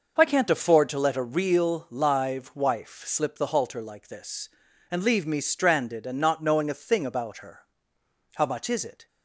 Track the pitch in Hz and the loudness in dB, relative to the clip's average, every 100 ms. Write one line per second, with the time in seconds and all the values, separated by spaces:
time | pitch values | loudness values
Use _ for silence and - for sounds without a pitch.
0 | _ - 320 277 254 160 - 160 147 143 | _ 2 4 4 2 0 6 6 6 0
1 | 139 135 120 147 190 175 170 165 - 120 | 0 0 -4 -4 2 2 2 -2 -8 -2
2 | 147 135 131 131 131 143 139 113 - - | 0 2 -2 -6 -10 -2 0 0 -6 -16
3 | - - 147 - 143 151 127 123 110 104 | -8 -4 -4 -2 0 0 0 -6 -10 -14
4 | _ 104 - - - _ _ _ _ 175 | _ -16 -14 -14 -14 _ _ _ _ -2
5 | 208 220 156 151 - - 180 156 120 113 | 2 2 0 -4 -4 0 2 2 -2 -8
6 | 120 131 160 156 156 156 151 139 - 220 | -8 0 0 0 2 2 0 -6 -2 -2
7 | 135 123 117 - 98 - _ _ _ _ | 0 -4 -6 -12 -18 -20 _ _ _ _
8 | _ _ _ - 143 120 - 233 135 - | _ _ _ -4 -2 -2 -4 -4 -6 -14
9 | - _ | -20 _